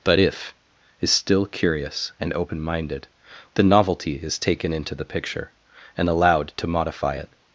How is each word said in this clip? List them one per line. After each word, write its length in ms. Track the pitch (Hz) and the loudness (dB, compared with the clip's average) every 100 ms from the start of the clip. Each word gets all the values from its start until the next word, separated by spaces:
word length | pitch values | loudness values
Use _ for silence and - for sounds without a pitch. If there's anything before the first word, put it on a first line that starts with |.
But 160 | 95 85 | 4 4
if 380 | 92 - - _ _ _ _ _ | 4 2 -16 _ _ _ _ _
is 100 | 87 | -2
still 360 | - - 98 98 | 0 2 2 2
curious 640 | - 90 78 73 - - _ | 0 0 0 -4 -8 -10 _
and 140 | 85 | -6
open 280 | 71 85 80 | -4 -4 -6
minded, 480 | 80 82 78 69 - _ _ - - | -4 -4 -4 -8 -12 _ _ -20 -6
the 80 | - | 2
novelty 580 | 98 101 95 82 85 69 | 6 6 4 -2 -4 -6
is 160 | 78 - | -8 -4
taken 340 | - 85 87 | -2 -2 -2
into 220 | 80 73 | -4 -6
the 100 | 71 | -8
picture, 480 | - 87 - - - _ _ - - - | -6 -6 -6 -10 -10 _ _ -20 -14 -2
and 120 | 87 | 0
allowed 440 | 85 87 80 76 - | 4 4 4 -2 -6
to 100 | 82 | -2
modify 460 | 85 78 - 71 | -2 -2 -2 -4
it. 180 | 69 - _ _ | -4 -10 _ _